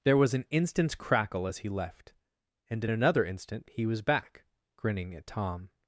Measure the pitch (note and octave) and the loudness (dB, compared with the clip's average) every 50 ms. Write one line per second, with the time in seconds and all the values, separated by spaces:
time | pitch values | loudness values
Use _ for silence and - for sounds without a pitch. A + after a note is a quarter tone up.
0 | _ C#3 C#3 C#3 C#3 B2 C3 C3 B2+ _ D3+ D#3+ F3 E3+ - - E3 D3+ - - | _ 6 6 6 6 4 2 -2 -4 _ 0 0 0 2 0 0 0 0 -2 -6
1 | - - C3+ A2+ G#2 - - F#2 F#2 F#2 F#2+ - - G#2 G2 G2 F2 E2+ - _ | 0 2 2 2 2 0 -4 -4 -4 -4 -4 -6 -8 -6 -4 -4 -6 -6 -10 _
2 | - - _ _ _ _ _ _ _ _ _ _ _ _ A#2 A2 A2+ A2 A2+ A2 | -20 -20 _ _ _ _ _ _ _ _ _ _ _ _ -6 -4 -2 -2 0 2
3 | A#2+ D#3+ F3 B2 F#2+ F2 F#2+ F#2 - - G2+ - - - - - A2+ A2 A2+ A2 | 2 4 4 2 0 0 -4 -8 -10 -10 -10 -12 -12 -10 -4 -2 -2 0 -2 0
4 | G#2+ - D3 C#3 - - _ - _ _ _ _ _ _ _ _ - A2 G#2 F#2+ | 0 0 0 0 -2 -8 _ -20 _ _ _ _ _ _ _ _ -4 -2 -2 -2
5 | F2+ F2+ F2+ D#2 - - - A2 G2+ F#2 F2+ F2 F#2 - _ _ _ | -6 -8 -10 -14 -14 -10 -6 -4 -4 -4 -4 -8 -10 -16 _ _ _